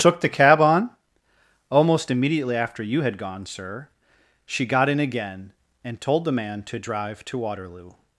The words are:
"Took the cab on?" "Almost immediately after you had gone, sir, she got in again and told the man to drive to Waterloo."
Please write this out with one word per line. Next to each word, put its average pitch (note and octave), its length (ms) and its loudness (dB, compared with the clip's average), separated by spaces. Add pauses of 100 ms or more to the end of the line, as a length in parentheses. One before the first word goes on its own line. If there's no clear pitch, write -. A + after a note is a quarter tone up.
"Took F3 200 4
the D#3+ 80 0
cab D3 300 6
on?" E3 300 4 (800)
"Almost D#3 400 4
immediately C3 460 0
after A#2 260 -4
you A#2+ 220 -2
had A2 160 -4
gone, G2 260 -10
sir, G2+ 460 -14 (560)
she - 180 -4
got C3 240 4
in C#3+ 100 0
again G2+ 540 -4 (320)
and A#2+ 160 -10
told D#3+ 240 0
the D#3+ 80 -2
man G#2 300 -4
to A2 180 -10
drive G#2 460 -8
to - 100 -10
Waterloo." F#2 560 -10 (260)